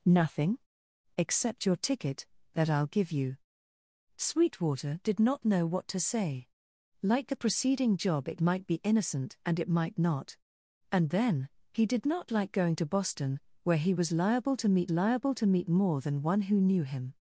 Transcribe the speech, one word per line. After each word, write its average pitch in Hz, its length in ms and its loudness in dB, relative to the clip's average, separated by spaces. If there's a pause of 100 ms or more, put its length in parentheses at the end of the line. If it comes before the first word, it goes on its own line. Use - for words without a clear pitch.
"Nothing?" 175 520 4 (580)
"Except - 480 -4
your 185 120 2
ticket; 165 500 -4 (280)
that 160 180 0
I'll 147 160 2
give 185 240 -2
you." 135 260 -2 (800)
Sweetwater 160 880 -2
did 214 160 0
not 247 260 2
know 185 220 2
what 180 220 -4
to 190 100 -6
say. 160 480 -4 (560)
Like 226 240 0
the 277 80 -2
preceding 247 640 0
job 156 300 0
it - 140 -6
might 180 240 0
be 165 180 -2
innocent 190 600 -2
and 170 140 0
it 165 100 -4
might 165 300 0
not. 165 380 -2 (540)
And 170 200 2
then, 175 380 0 (220)
he 226 140 2
did 226 200 -2
not 320 260 -2
like 208 200 -2
going 175 260 2
to 165 80 0
Boston, 147 540 -4 (240)
where 170 160 2
he 180 140 0
was 170 180 0
liable 226 460 0
to 226 120 0
meet 185 220 2
liable 233 460 0
to 220 120 0
meet 185 220 2
more 175 320 2
than 143 220 -2
one 185 200 0
who 196 180 0
knew 190 240 2
him. 131 300 -8 (180)